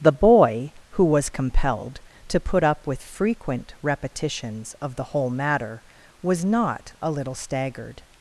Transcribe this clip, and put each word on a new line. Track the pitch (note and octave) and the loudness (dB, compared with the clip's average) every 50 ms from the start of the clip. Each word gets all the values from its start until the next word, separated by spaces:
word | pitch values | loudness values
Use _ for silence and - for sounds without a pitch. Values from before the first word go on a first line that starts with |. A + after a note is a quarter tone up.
| C#3+ | 6
The | G#3+ | 4
boy, | C#3+ - G3+ G#3+ A#3+ A3 D#3+ A#2 G#2+ A#2 C3 D3+ - - - _ | 4 6 6 8 8 8 8 6 2 -4 -8 -10 -12 -18 -20 _
who | - - | 0 2
was | F#3 D#3+ D3+ C#3+ C#3 - | 4 4 4 2 0 -2
compelled, | - - C3+ B2+ - - - C#3 A#2 G#2 G#2 A#2 C3+ - - - - - - - | -4 -4 -4 2 2 4 4 4 0 -4 -6 -12 -14 -16 -20 -20 -20 -20 -8 -2
to | - F3 | -2 -2
put | - - G3+ F#3 | 0 2 0 4
up | E3 D3+ D3+ - - | 4 4 2 0 -4
with | D3 C3 - | -6 -6 -6
frequent | - - - - F#3 A3 A#3 - - - B2+ A#2+ - - - - | -8 -18 -6 -2 -2 -2 -2 -2 -4 -6 -6 -6 -6 -12 -18 -6
repetitions | - D3 C#3+ - - C3 - - - D3+ - - - A2+ G#2+ A2 A2 - - _ | -4 -4 -2 -2 -6 -10 -8 -6 -6 -6 -6 -6 -10 -10 -10 -10 -12 -14 -12 _
of | C#3+ C#3+ B2 | -10 -10 -8
the | - C3 | -8 -10
whole | - - D3 C3+ B2 | -4 -2 -2 -2 -2
matter, | B2 C3 C#3+ D3 D3 C#3 A#2+ G#2+ A2+ A#2 - - - - - - _ _ | -2 -2 0 0 0 -2 -2 -6 -12 -16 -18 -20 -20 -20 -20 -20 _ _
was | - F3 F#3 E3 E3+ | -2 -2 0 0 0
not | G3 A3 A#3 A3+ D#3 A2+ - - - - _ | 0 2 2 2 0 -2 -6 -10 -18 -14 _
a | - D#3+ | -6 -4
little | D3+ C#3+ C3+ C3 | -4 -4 -6 -8
staggered. | C3 - - - C#3+ C3 C3+ C3+ B2 - A2+ A2+ A#2+ - - _ - _ | -8 -10 -8 -6 -4 -4 -4 -4 -6 -10 -14 -14 -14 -18 -20 _ -20 _